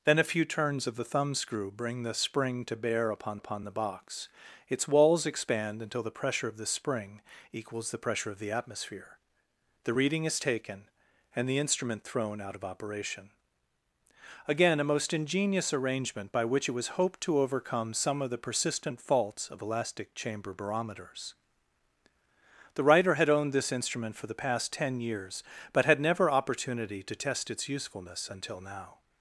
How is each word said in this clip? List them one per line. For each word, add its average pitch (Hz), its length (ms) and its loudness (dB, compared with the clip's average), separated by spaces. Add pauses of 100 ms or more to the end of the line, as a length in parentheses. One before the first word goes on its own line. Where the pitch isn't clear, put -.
Then 151 160 8
a 160 40 6
few 160 220 2
turns 143 420 0
of 117 80 -4
the 113 100 -4
thumb 143 300 0
screw 104 340 -4
bring 120 320 -6
the 117 140 -4
spring 127 500 0
to 117 100 -4
bear 113 360 2
upon 104 300 -6
upon 101 300 -8
the 101 60 -10
box, 101 580 -6 (400)
its 131 200 -2
walls 151 380 8
expand 110 560 -2
until 113 180 -4
the 110 100 -4
pressure - 360 -2
of 107 100 -8
the 110 80 -10
spring 104 560 -4 (320)
equals 113 380 -8
the 117 80 -6
pressure 110 320 -2
of 98 80 -12
the 104 120 -6
atmosphere, 107 680 -8 (640)
the 123 100 0
reading 139 340 2
is 156 140 -2
taken, 107 460 -2 (500)
and 123 140 0
the 135 100 0
instrument 123 460 -2
thrown 104 360 -2
out 98 160 -10
of 95 80 -10
operation 101 680 -8 (1200)
again 156 320 6
a 147 40 2
most 147 300 2
ingenious 180 580 0
arrangement 131 600 -2
by 117 120 2
which 131 240 2
it 131 60 -2
was 120 240 -4
hoped - 220 0
to 156 180 2
overcome 123 560 0
some 143 280 0
of 131 80 -2
the 120 80 -4
persistent 131 600 -4
faults 113 500 0
of 92 120 -12
elastic 110 520 -6
chamber 104 400 -6
barometers. 104 800 -6 (1400)
The 147 80 2
writer 165 320 8
had 151 140 6
owned 147 220 4
this 135 200 2
instrument 117 440 -4
for - 120 -10
the 110 80 -6
past 123 360 -2
ten 131 280 -2
years, 104 420 -4 (300)
but 127 140 4
had 143 140 8
never 170 300 4
opportunity 117 720 0
to 101 140 -8
test - 340 -4
its - 180 -6
usefulness 92 640 -8
until 98 300 -10
now. 95 380 -12 (240)